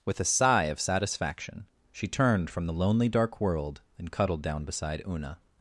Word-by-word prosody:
With - - -4
a - - -1
sigh 130 -5 +6
of 75 -1 -3
satisfaction, 95 +2 -3 0.2
she - - -6
turned 110 - +2
from 85 0 -5
the 85 - -4
lonely, 105 +8 +2
dark 115 -1 0
world 75 -7 -2 0.2
and 85 -2 -11
cuddled 90 -6 -1
down 75 -1 -4
beside 75 +1 -5
Una. 80 -7 -7
90 Hz, 180 wpm, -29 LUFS, 75-105 Hz, 0.2 s, sigh